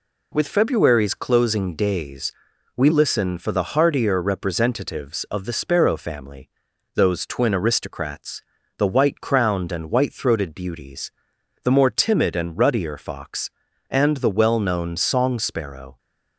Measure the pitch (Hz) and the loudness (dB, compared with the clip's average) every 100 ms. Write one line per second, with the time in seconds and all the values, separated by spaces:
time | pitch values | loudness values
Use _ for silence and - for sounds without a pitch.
0 | _ _ _ 143 147 196 226 247 147 120 | _ _ _ -4 0 0 2 4 4 4
1 | 104 - - 120 120 107 95 78 104 95 | 2 -2 2 4 4 0 -2 -2 -2 -2
2 | 71 67 - _ _ _ _ - 139 147 | -6 -8 -10 _ _ _ _ 2 4 4
3 | 151 - 92 90 - 92 85 147 170 147 | 2 0 -2 -2 -2 -2 0 2 2 2
4 | 110 92 87 95 95 90 120 117 95 78 | 0 0 0 -2 -2 0 0 -2 -6 -8
5 | 71 - - 104 98 117 - 175 135 80 | -8 -12 -6 -6 -4 -8 -2 2 2 0
6 | - 73 67 69 65 _ _ _ _ - | -4 -8 -10 -16 -18 _ _ _ _ 2
7 | 95 87 - - 120 98 104 - - - | 2 2 -6 -2 0 2 0 -2 -6 -8
8 | 76 71 - - _ _ _ _ 101 113 | -8 -8 -14 -16 _ _ _ _ 2 2
9 | 143 - - 135 117 98 87 85 80 117 | 2 -2 -2 2 2 0 -2 -6 -2 0
10 | 143 - 131 110 90 76 90 82 69 67 | 0 -2 0 0 0 -4 -8 -8 -12 -14
11 | - _ _ _ _ _ 127 135 131 - | -16 _ _ _ _ _ 2 4 4 2
12 | - 202 92 87 85 85 131 123 80 73 | 0 2 2 0 -4 2 2 2 -4 -6
13 | - 69 69 - - _ _ _ _ 135 | -10 -10 -10 -10 -10 _ _ _ _ 0
14 | 147 143 120 95 110 117 98 90 85 85 | 2 2 0 2 2 2 0 0 -2 -4
15 | - 131 127 123 - - 71 67 65 - | -2 0 0 -2 -4 -8 -10 -12 -16 -18
16 | _ _ _ | _ _ _